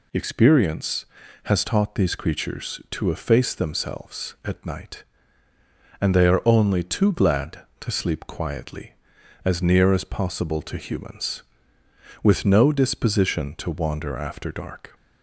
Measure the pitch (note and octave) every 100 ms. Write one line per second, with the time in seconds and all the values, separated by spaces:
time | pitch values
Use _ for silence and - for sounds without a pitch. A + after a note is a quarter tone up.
0 | _ F#2 - - A#2 D#3 F2+ D#2 - -
1 | - - - - - G#2 - A2 G#2 -
2 | F#2 - E2 D2+ - - - - - -
3 | F#2+ D#2 - A#2 B2+ - E2 D#2 - -
4 | - - - - - - E2 D#2 - -
5 | - _ _ _ _ _ _ _ _ -
6 | G2+ F#2 F2+ F2+ A#2 A2+ G#2 F#2 E2+ -
7 | G3+ F3 F#2 C#2 C#2+ - _ _ - -
8 | F2 D#2+ - - D#2 C2+ B1 - - _
9 | _ _ _ _ F#2 F2 F2 F#2 F#2 F#2+
10 | - - F#2 - E2 D#2+ - E2 - -
11 | - - - - _ _ _ _ _ _
12 | - - G#2+ F#2+ G2+ G2 C#3+ C#3 C3 -
13 | A2+ G2+ F#2 - C#2+ D2 - D#2+ D#2+ D2+
14 | D2 C2 D2 - E2 E2 E2 - - _
15 | _ _